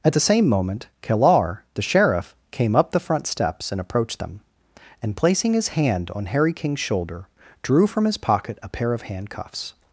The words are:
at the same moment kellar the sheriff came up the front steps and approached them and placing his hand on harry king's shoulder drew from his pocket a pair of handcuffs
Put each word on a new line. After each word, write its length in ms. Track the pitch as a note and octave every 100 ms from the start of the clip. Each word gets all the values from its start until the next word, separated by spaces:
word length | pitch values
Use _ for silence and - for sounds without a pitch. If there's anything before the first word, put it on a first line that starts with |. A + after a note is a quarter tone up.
at 120 | -
the 60 | D3+
same 280 | - A3 F#3
moment 400 | G2 F#2 G#2 - _
kellar 600 | - A2 C#3+ E3 E2+ G#2+ _
the 80 | -
sheriff 540 | - F#3 G3 F2 - _ _
came 240 | - A#2
up 160 | A#2+ E3+
the 80 | F3
front 280 | - D#3 -
steps 440 | - F2+ - -
and 100 | F#2+
approached 380 | F2+ A#2+ A2+ -
them 220 | F2 F#2 _ _ _ - - _
and 160 | A2 G2+
placing 360 | E3+ F#3 A3+
his 160 | A3+ -
hand 400 | D#3+ C#3+ F2+ F2
on 120 | G2+ F#2+
harry 260 | C3 D#3+
king's 260 | E3 D3 C#3+
shoulder 480 | - G2 E2+ E2+ F#2+ _ - _
drew 240 | - C#3
from 200 | G#3 -
his 120 | G#3+ G#3
pocket 400 | - G2+ - G#2+
a 60 | -
pair 240 | - A#2+
of 100 | A#2
handcuffs 720 | - F#2+ G2+ - - - - _ _